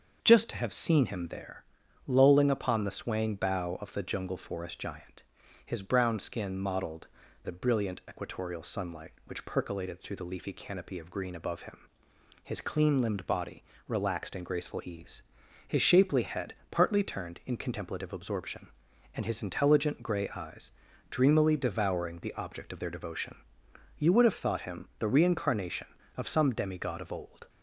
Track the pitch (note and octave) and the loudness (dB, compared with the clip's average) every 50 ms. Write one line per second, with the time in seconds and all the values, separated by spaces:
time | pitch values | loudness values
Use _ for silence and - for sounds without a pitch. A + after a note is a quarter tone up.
0 | _ _ _ _ _ - A#3 A3 - - - - A#2+ G#2 - - - - E3 D#3 | _ _ _ _ _ 8 8 8 8 0 -4 -4 -2 -2 0 -2 2 4 4 4
1 | B2+ - - F2+ F2 E2+ - - - - - - _ _ _ _ _ _ _ _ | 4 2 0 -6 -6 -6 -8 -10 -10 -12 -16 -18 _ _ _ _ _ _ _ _
2 | _ - B2+ C3 C3+ C#3+ C#3+ C#3+ C#3+ C#3+ C#3 - - - A#2 A2 G#2 G2 - - | _ 2 6 8 10 10 10 8 6 4 2 2 2 0 2 2 0 -2 -2 -4
3 | - A#2+ A2 A2 A2 A2 G#2 G2 - F#2+ F#2+ F#2 F2+ F2 F#2 - G2+ - - G#2 | -2 -2 0 0 0 0 0 0 0 0 0 0 -2 -2 -4 -6 -8 -6 -6 -6
4 | F#2+ - - F#2+ F#2+ F#2 F#2+ F2 - - F2+ E2+ E2+ E2+ - - - E2+ D2+ D2+ | -4 -2 -4 -4 -2 -4 -6 -6 -6 -8 -6 -6 -6 -8 -8 -8 -8 -8 -8 -10
5 | - - - - - _ _ _ _ - - - _ - B2+ G#2 G2 - B2+ B2 | -16 -20 -20 -20 -20 _ _ _ _ -20 -20 -20 _ -8 -6 -6 -2 2 2 4
6 | A#2+ A#2 A2+ G#2+ - - - A#2 G#2 F#2+ F#2+ F#2+ G2 G2 F#2 F#2+ F2+ E2 D#2 E2 | 4 4 0 -2 -4 -6 -6 -4 -4 -4 -4 -2 -2 -2 -2 -2 -2 -4 -6 -10
7 | - - _ - - - - - - G2 F2 F2+ - B2 A#2 G#2+ G#2 F#2 F#2 - | -14 -18 _ -20 -20 -20 -20 -10 -10 -10 -8 -2 0 0 2 2 0 -2 -4 -8
8 | _ - - - G2 - - - F#2 F2 F2 E2 E2 - - G#2+ F#2 F2 E2 D#2 | _ -18 -10 -10 -10 -8 -6 -6 -6 -6 -6 -6 -6 -6 -4 -4 -4 -4 -6 -10
9 | D#2 - - _ _ - - - - - - C#3 - - G#2 G2 F#2 F#2+ F2 - | -12 -14 -18 _ _ -12 -12 -10 -10 -2 -2 -2 -2 0 -4 -4 -4 -4 -6 -10
10 | - - G2+ - F2+ F2 F#2 F2+ - G2+ F2+ - - - G2 F#2 - - F#2+ F2 | -8 -8 -6 -6 -4 -6 -6 -6 -6 -8 -10 -8 -10 -8 -8 -8 -6 -8 -8 -10
11 | D#2 E2+ - G2+ F#2 F#2 F2 E2+ - F2+ E2+ - - - - - - _ _ _ | -10 -6 -6 -6 -4 -4 -6 -4 -4 -4 -4 -4 -8 -14 -16 -16 -20 _ _ _
12 | _ _ _ _ _ _ - _ _ - A2+ - - - - D#3 D3+ D3+ D3 C3+ | _ _ _ _ _ _ -20 _ _ -6 -6 -4 -4 -2 2 4 4 4 4 4
13 | A#2+ A2+ G#2 F#2+ - - G#2 F2+ F2 F2 F2+ - _ _ - - _ - A#2+ G#2 | 2 2 0 -2 0 0 0 0 -2 -6 -10 -16 _ _ -20 -20 _ -4 -2 0
14 | G2 G2 F#2 E2+ - - - F#2 F2+ - F#2 F2 - - - F#2+ - F#2 E2+ E2 | 0 0 0 -2 -4 -6 -8 -8 -6 -4 -4 -4 -4 -4 -8 -6 -6 -8 -10 -10
15 | - - - - - _ _ - - - - - - - - C3+ - - F3 F3+ | -10 -10 -12 -12 -12 _ _ -20 -20 -20 -20 -20 -8 -2 0 2 4 8 8 8
16 | G3 F#3 D3 B2+ G#2+ - - G2 F2 - - _ - _ - - F3+ - G#3+ G3+ | 6 6 2 0 0 0 -4 -6 -6 -6 -12 _ -18 _ 2 2 2 4 2 0
17 | G3 - - - F2+ E2+ E2+ - - - B2 - - B2+ A#2 G#2+ F#2+ - G2+ F2 | 0 0 -4 -6 -6 -8 -10 -10 -6 -6 -6 -4 -4 -4 -4 -4 -4 -6 -6 -6
18 | F#2+ F2+ - F2+ - - G#2 F#2 - - - - - - - _ _ _ _ _ | -6 -6 -6 -8 -4 -2 -4 -4 -2 -6 -10 -10 -12 -18 -20 _ _ _ _ _
19 | _ - - - G2+ G#2 A2+ - A2+ G2 - - C#3 C#3+ D3+ D3 D3+ D3+ C#3+ - | _ -10 -6 -4 -2 -2 -2 -2 -4 -4 0 2 6 6 6 6 4 0 -4 -4
20 | A#2+ - G#2+ G2+ G2+ - - F#2 E2 D#2 E2+ - - - - _ - - - - | -4 -2 -2 0 -2 -4 -4 -8 -10 -10 -10 -12 -12 -12 -12 _ -20 -20 -20 -20
21 | _ - - - B2+ C#3+ D3+ D#3 D3+ D#3 D#3 C#3 C3+ A#2+ F#2 A2+ G#2 G2 F#2 F2 | _ -10 2 4 6 6 6 6 4 4 2 2 0 0 2 2 2 2 2 0
22 | F2 E2+ E2+ E2+ - G#2+ - - F#2+ F2 - - C2 - F#2 E2+ F#2 E2+ D#2+ E2 | -2 -4 -6 -6 -8 -8 -6 -6 -8 -8 -8 -12 -10 -10 -8 -6 -6 -6 -6 -6
23 | F2 E2+ E2 - - - - - - - - - _ - - - - - - - | -8 -6 -6 -6 -8 -8 -10 -18 -20 -20 -20 -20 _ -20 -20 -20 -20 -20 -8 0
24 | D3 D#3+ F#3 A#3 A#3+ A3 - - - A2+ F#2+ F#2 - F2 F2 F2 - - _ _ | 2 4 6 6 6 4 2 0 -2 -2 -2 -2 -4 -8 -10 -10 -12 -16 _ _
25 | A2+ G#2 A2+ C#3+ E3+ F3+ E3+ - - D3+ A#2+ G#2+ F#2 F2 - - - - - _ | -2 4 4 4 6 4 2 2 0 0 0 0 -2 -4 -6 -8 -10 -12 -18 _
26 | - - _ - A#2+ - - D#3+ D3+ C#3 A2+ A#2+ G#2+ F#2+ F#2 F2+ - F#2 E2+ - | -20 -14 _ -4 -2 2 2 4 4 2 2 0 -2 -4 -4 -4 -4 -4 -4 -4
27 | F#2 - F#2+ E2 - - - - - - _ _ | -6 -6 -8 -8 -8 -12 -18 -20 -20 -20 _ _